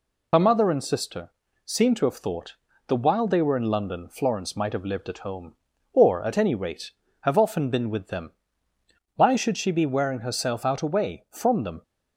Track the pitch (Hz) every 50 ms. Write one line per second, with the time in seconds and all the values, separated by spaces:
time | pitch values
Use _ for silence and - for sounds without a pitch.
0 | _ _ _ _ _ _ - 165 180 214 233 220 220 185 156 139 - - 147 -
1 | - - - 87 85 - _ _ _ _ _ _ _ - - - 220 254 240 -
2 | - 127 - - - 101 87 85 - - - _ _ _ _ _ _ - 131 127
3 | 117 151 180 226 233 202 185 175 160 147 139 123 117 110 107 104 101 92 90 87
4 | 87 87 - - 143 131 117 98 90 - - 101 104 107 120 101 90 98 98 95
5 | - - 92 - - 98 95 92 87 82 _ _ _ _ _ _ _ _ _ 269
6 | 226 123 92 87 98 110 - 208 220 196 131 95 95 85 80 - - - _ _
7 | _ _ _ _ - 143 139 202 220 208 - 170 147 127 117 123 120 110 107 104
8 | 95 - - 90 82 76 _ _ _ _ _ _ _ _ _ _ _ _ _ _
9 | _ _ _ - 170 240 262 - - 226 190 - - 190 170 165 160 139 127 135
10 | 139 135 131 120 110 127 113 - - 131 120 117 - 131 139 - 165 147 165 208
11 | 196 104 85 - _ _ - - - 240 247 180 113 90 82 80 _ _ _ _
12 | _ _ _